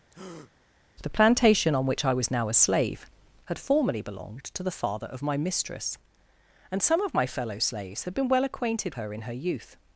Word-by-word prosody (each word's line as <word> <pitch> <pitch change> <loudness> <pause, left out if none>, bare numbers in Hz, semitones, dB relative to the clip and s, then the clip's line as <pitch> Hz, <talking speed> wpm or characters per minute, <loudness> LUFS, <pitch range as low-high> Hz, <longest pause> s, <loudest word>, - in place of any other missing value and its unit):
The - - -6
plantation 215 - +5
on 130 0 0
which 130 +2 -1
I 130 - +3
was 125 -1 0
now 120 -4 -1
a - - -4
slave, 115 - +4 0.4
had - - -6
formerly 275 - +1
belonged 105 +5 -12
to 185 - -7
the 185 - -1
father 105 - -5
of 130 +2 -12
my 145 -1 -1
mistress; 180 +6 -2 0.8
and 190 0 -2
some 330 +3 +4
of 405 - -4
my - - +3
fellow 115 -5 -6
slaves 105 -5 -2
had 180 - -8
been 270 -1 -1
well 260 0 +3
acquainted 225 - -3
her 105 -4 -7
in 110 - -9
her 120 +1 -8
youth. 135 -2 -6
135 Hz, 195 wpm, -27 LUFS, -, 0.8 s, plantation